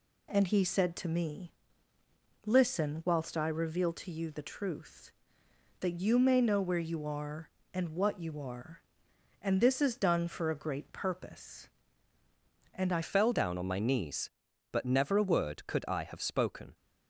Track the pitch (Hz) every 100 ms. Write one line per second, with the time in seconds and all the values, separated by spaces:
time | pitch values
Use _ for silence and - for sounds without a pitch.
0 | _ _ - 202 190 208 185 - 180 175
1 | 165 170 165 147 175 _ _ _ _ _
2 | _ _ _ _ 208 247 247 - 151 156
3 | 170 170 160 160 156 156 165 165 175 170
4 | - 160 165 151 - - 196 156 - -
5 | - _ _ _ _ _ _ _ 180 170
6 | 196 247 262 254 233 202 180 175 160 165
7 | 151 147 147 151 160 _ _ 185 175 160
8 | 202 196 165 151 139 123 123 165 _ _
9 | _ _ _ _ 202 190 240 262 277 -
10 | 185 170 170 - 160 147 156 139 - -
11 | 190 175 - - - - - _ _ _
12 | _ _ _ _ _ _ _ - 185 170
13 | 165 196 226 190 98 90 92 95 113 135
14 | 78 - - _ _ _ _ 117 123 131
15 | 143 202 196 139 76 76 - 139 - 90
16 | 80 - - - 117 - - - _ _